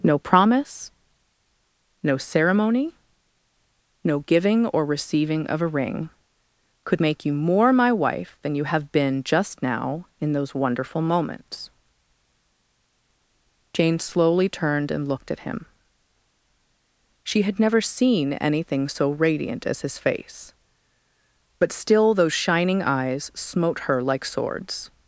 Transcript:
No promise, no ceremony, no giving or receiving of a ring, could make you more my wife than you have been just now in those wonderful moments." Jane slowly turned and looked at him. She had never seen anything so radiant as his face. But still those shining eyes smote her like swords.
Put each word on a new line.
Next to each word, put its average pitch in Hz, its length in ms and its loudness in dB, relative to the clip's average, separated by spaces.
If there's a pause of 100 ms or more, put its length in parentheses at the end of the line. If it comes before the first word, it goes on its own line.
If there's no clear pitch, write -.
No 151 140 4
promise, 214 720 2 (1080)
no 147 160 2
ceremony, 214 800 0 (1080)
no 151 160 0
giving 196 480 2
or 160 160 0
receiving 151 640 -2
of 156 160 -4
a 170 60 0
ring, 151 420 -4 (760)
could 170 180 0
make 156 240 0
you 147 80 0
more 180 400 4
my 247 180 4
wife 180 500 -2
than 147 140 -4
you 143 80 0
have 151 300 -4
been 135 320 0
just - 360 0
now 131 460 -4 (140)
in 151 100 -2
those 143 240 -2
wonderful 135 460 -2
moments." - 680 -4 (2000)
Jane 165 260 2
slowly 175 500 2
turned 147 420 -2
and 147 160 -4
looked 139 260 -6
at - 80 -8
him. - 260 -10 (1600)
She 208 200 0
had 196 160 -2
never 220 220 4
seen 196 540 0
anything 147 540 -2
so 143 220 0
radiant 151 560 -2
as - 160 -4
his - 160 -8
face. - 540 -6 (1080)
But 170 120 2
still 214 440 4
those 170 180 4
shining 185 500 0
eyes 131 520 -2
smote - 460 -2
her 131 200 0
like 135 240 -2
swords. - 680 -6 (160)